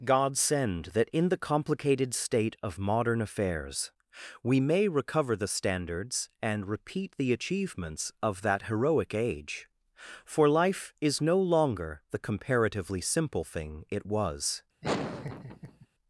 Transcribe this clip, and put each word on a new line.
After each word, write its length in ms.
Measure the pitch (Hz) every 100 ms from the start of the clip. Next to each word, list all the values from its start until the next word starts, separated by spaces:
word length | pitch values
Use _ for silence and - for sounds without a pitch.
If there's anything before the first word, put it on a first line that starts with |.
God 320 | 117 131 135
send 500 | 135 - 147 123 85 76
that 140 | 107 113
in 200 | 160 175
the 80 | 185
complicated 760 | - 151 151 151 139 131 127
state 400 | - - 120 110 -
of 160 | 104 90
modern 420 | 98 110 117 113
affairs 720 | 107 - 95 82 69 71 - _ _ - - -
we 160 | 117 135
may 300 | 135 180 208
recover 480 | 147 - 156 135 104
the 100 | 98
standards 800 | - 107 92 85 85 107 - - _
and 260 | 113 107 98
repeat 480 | 104 - 190 190
the 160 | - 131
achievements 800 | 117 - 196 190 - 82 78 - _
of 200 | 110 92
that 220 | 104 98
heroic 520 | 101 110 139 147 92
age! 540 | 107 117 76 73 - - _ _ - - -
For 240 | - - 147
life 440 | 156 185 190 - _
is 220 | 151 139
no 180 | 151 185
longer 600 | 185 165 151 95 80 76 _
the 80 | -
comparatively 800 | - 104 - 123 110 104 90 95
simple 460 | - 165 156 90
thing 400 | 80 85 78 78 87
it 160 | 101
was. 580 | 98 107 95 73 - - _ _ - - - - - - - - - _ - _